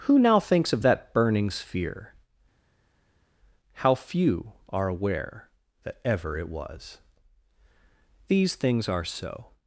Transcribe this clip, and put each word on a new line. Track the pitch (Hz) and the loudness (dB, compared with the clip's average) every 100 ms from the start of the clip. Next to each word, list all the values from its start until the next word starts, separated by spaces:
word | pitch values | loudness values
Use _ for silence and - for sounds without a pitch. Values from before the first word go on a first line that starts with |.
Who | - 277 | 4 6
now | 240 214 | 6 4
thinks | - 175 165 | 4 0 2
of | 120 | 2
that | 127 110 - | 2 2 0
burning | 113 117 107 101 | 0 2 2 0
sphere? | - - 92 85 - - - _ _ _ _ _ _ _ _ _ _ _ _ _ _ _ | -6 -8 -6 -6 -8 -16 -20 _ _ _ _ _ _ _ _ _ _ _ _ _ _ _
How | - 131 | 0 2
few | 131 - 175 175 - 110 - - | 2 -2 0 0 0 -6 -20 -8
are | 95 95 | -4 -4
aware | 90 98 82 - 110 - _ _ _ | -2 -4 -4 -8 -14 -20 _ _ _
that | 113 - | -16 -8
ever | 123 98 82 78 | -4 -4 -4 -8
it | 82 | -8
was? | 80 - 80 - - _ _ _ _ _ _ _ _ _ _ _ _ _ | -10 -12 -14 -20 -20 _ _ _ _ _ _ _ _ _ _ _ _ _
"'These | 196 185 - | 2 2 0
things | 131 120 107 | 0 0 0
are | 90 | -4
so. | 85 - 87 - 120 _ | -4 -10 -10 -12 -16 _